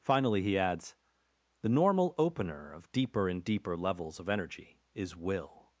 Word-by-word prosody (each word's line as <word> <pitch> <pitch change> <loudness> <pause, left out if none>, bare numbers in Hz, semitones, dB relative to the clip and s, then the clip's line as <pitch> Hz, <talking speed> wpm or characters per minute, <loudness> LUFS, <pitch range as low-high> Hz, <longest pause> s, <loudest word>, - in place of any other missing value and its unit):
Finally 130 -7 +4
he 100 0 +2
adds: 90 -3 -1 0.7
"The 110 - 0
normal 180 - +5
opener 90 - -1
of 80 +2 -17
deeper 115 -7 +1
and 90 -1 -4
deeper 95 -4 -1
levels 85 -3 -3
of - - -12
energy 100 -6 -4
is 90 -3 -6
will. 95 +3 -5
95 Hz, 155 wpm, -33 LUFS, 85-125 Hz, 0.7 s, normal